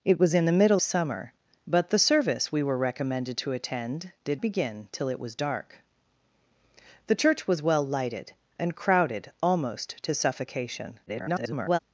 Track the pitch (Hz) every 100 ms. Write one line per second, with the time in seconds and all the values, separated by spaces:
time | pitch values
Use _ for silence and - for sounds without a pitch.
0 | - 180 180 175 165 175 208 196 - 180
1 | 160 95 - _ _ _ - 175 175 214
2 | - 302 220 120 - 151 143 127 127 -
3 | 135 131 127 123 143 127 - 127 117 151
4 | 185 _ - 139 226 196 127 107 107 -
5 | 135 127 120 - 147 123 - - _ _
6 | _ _ _ _ _ _ _ - - -
7 | - 214 311 311 - 170 151 156 139 139
8 | 127 113 - _ _ - 175 - - 185
9 | 156 107 - _ 175 180 127 110 - -
10 | - 147 143 - 131 139 120 - 113 110
11 | - 110 156 180 - 143 135 175 _